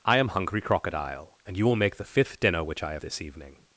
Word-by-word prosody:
I 125 - +6
am 130 -2 +4
Hungry 100 +2 -2
Crocodile, - - -3
and 90 - -11
you 105 +3 +1
will 120 0 +5
make 100 -2 +2
the 100 - -8
fifth 135 +6 +1
dinner 85 -5 +3
which 80 0 -6
I - - -5
have - - -9
this - - -7
evening." 70 -3 -14
100 Hz, 255 wpm, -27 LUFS, 80-110 Hz, -, I